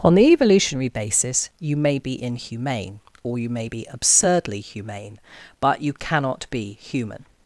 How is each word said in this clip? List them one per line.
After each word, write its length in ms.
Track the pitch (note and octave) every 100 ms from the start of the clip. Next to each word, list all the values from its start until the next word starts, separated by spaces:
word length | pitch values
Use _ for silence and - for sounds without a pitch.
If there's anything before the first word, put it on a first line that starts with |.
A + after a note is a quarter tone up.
On 120 | E3+
the 180 | F3+ C4+
evolutionary 540 | E4+ A#3+ G3 - C3 C3
basis 640 | A#2 G#2+ - B2 B2+ - _
you 180 | D3+ D3
may 220 | D3 C#3
be 220 | C3 C3
inhumane, 800 | B2 B2 - A#2 C3+ A#2+ F#2 G#2 _ _
or 140 | A#2 A#2+
you 120 | A#2
may 200 | A#2+ A2+
be 180 | A2+ -
absurdly 720 | B2 - - F#3 F3+ - G#2
humane; 560 | - G#2+ G#2+ G2+ G#2 G2+ _ - - _
but 220 | C3+ -
you 120 | D3
cannot 520 | C#3 - D#3 C3+ C3 -
be 260 | B2+ G2+ G#2+
human. 460 | - C3+ A2 G#2+ - _